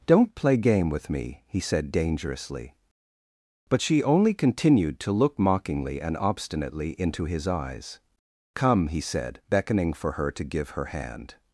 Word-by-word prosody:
"Don't 220 +7 +6
play 135 -3 +3
game 105 -7 +3
with 75 0 -6
me," 60 - -6
he - - -4
said 75 -2 -2
dangerously. 80 -6 -4 0.9
But 130 - +3
she 155 -3 +3
only 195 +11 +5
continued 130 - +3
to 100 - -2
look 140 +7 +2
mockingly 75 -8 0
and 80 +1 -4
obstinately 75 +1 -4
into 85 -4 -2
his 80 -4 -5
eyes. 70 -9 -5 0.5
"Come," 100 -11 +3
he 80 0 -4
said, - - -5
beckoning 100 -4 +1
for - - -5
her 70 -1 -3
to - - -7
give - - -5
her - - -6
hand. - - -10
90 Hz, 155 wpm, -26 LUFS, -, 0.9 s, Don't